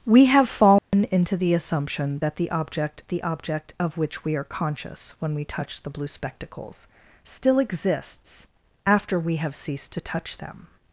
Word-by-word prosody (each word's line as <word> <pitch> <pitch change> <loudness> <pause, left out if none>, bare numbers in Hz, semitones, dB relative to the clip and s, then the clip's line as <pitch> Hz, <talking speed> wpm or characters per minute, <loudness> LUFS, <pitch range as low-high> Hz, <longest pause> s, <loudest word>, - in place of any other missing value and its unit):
We 245 +4 +10
have 270 -1 +6
fallen 200 -1 +6
into 185 +1 +2
the 175 -1 +2
assumption 145 -3 -1
that 150 -1 -2
the 170 -1 -2
object 155 -2 -3
the 175 -1 -3
object 155 -1 -5
of 170 -1 -2
which 155 -2 -3
we 155 -1 -1
are 140 - -4
conscious 155 -4 -6
when 155 -2 -3
we 150 0 -4
touch 145 -1 -6
the - - -10
blue 145 0 -7
spectacles - - -11 0.4
still 260 0 +2
exists 195 - -2 0.4
after 200 -2 +3
we 165 -1 -1
have 155 -2 -4
ceased 140 -2 -3
to - - -1
touch - - -5
them. - - -14
165 Hz, 170 wpm, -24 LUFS, 150-195 Hz, 0.4 s, We